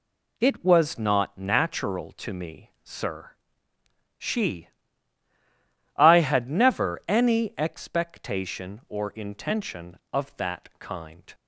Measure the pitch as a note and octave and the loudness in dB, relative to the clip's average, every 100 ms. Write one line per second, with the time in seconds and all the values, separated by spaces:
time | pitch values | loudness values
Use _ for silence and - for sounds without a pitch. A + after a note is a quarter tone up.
0 | _ _ _ _ B3+ - F3+ E3+ D3+ - | _ _ _ _ 0 2 6 6 4 0
1 | G#2+ G#2 F#2+ - F#2+ A#2 D#3+ - A2+ F#2 | 2 2 2 -4 2 2 2 -2 -2 -4
2 | E2 - - F#2 F2 - A2 _ - - | -6 -10 -8 -6 -8 -10 -20 _ -18 -6
3 | G2 D#2 - _ _ _ _ _ _ _ | -6 -6 -16 _ _ _ _ _ _ _
4 | _ _ - A#3+ G3 F2+ - _ _ _ | _ _ -6 -2 -2 -2 -12 _ _ _
5 | _ _ _ _ _ _ _ _ _ - | _ _ _ _ _ _ _ _ _ 6
6 | D#3+ F3 C#3 C#3+ A#2+ D#3+ B3+ - F#2 F2 | 8 8 4 0 0 2 2 2 -4 -4
7 | - G#3+ B3 A3+ A#3 - D#3+ - - E3+ | -2 0 2 0 -2 -4 -6 -6 -6 -4
8 | E3+ - - G2 F#2+ - F#2 G#2+ _ G#2 | -4 -10 -6 -4 -4 -8 -10 -12 _ -6
9 | G#2 A2 G#2 G2+ - G#3+ - F2+ E2+ F#2 | -6 -6 -10 -6 -4 -4 -4 -10 -14 -16
10 | _ C#3 D3 - F2+ F2+ - _ - F2+ | _ -6 -6 -6 -6 -6 -14 _ -10 -10
11 | D#2+ E2 - - | -10 -16 -20 -20